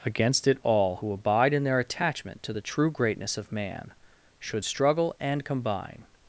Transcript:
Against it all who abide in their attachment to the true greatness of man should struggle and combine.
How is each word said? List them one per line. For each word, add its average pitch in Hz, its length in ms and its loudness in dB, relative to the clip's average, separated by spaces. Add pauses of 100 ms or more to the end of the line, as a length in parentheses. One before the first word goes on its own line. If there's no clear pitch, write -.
Against 117 440 2
it 135 160 6
all 98 360 2
who 107 140 -4
abide 107 420 2
in 143 120 0
their 131 140 2
attachment - 640 -4
to - 100 -8
the 107 100 -4
true 156 300 0
greatness 104 460 -2
of 107 140 -8
man 101 420 -6 (460)
should - 260 -4
struggle 156 580 2
and 143 240 -2
combine. 101 600 -4 (240)